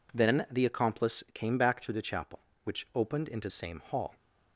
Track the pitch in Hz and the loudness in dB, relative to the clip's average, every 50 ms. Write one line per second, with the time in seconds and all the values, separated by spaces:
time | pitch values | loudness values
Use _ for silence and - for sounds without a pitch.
0 | _ - - 117 113 110 123 151 - - 123 127 127 120 - - 120 113 107 - | _ -8 2 4 4 6 6 4 0 0 0 2 2 2 2 2 0 0 2 0
1 | 117 113 - - - - _ - 117 113 123 123 123 123 120 - - - 104 110 | -2 0 0 -4 -6 -8 _ -4 -2 0 2 4 4 4 4 0 -4 -4 -4 -4
2 | - - - 90 78 _ - - _ _ _ _ _ 107 101 - - _ - 127 | -4 -2 -4 -4 -4 _ -14 -20 _ _ _ _ _ -6 -6 -6 -8 _ -2 -2
3 | 110 - - 147 160 - - 113 98 98 - - - 85 85 80 - - - 131 | 0 0 0 -4 -4 -4 -6 -6 -6 -4 -4 -4 -6 -6 -8 -12 -8 -6 -4 -4
4 | 95 - - _ _ _ _ _ _ _ _ | -4 -6 -10 _ _ _ _ _ _ _ _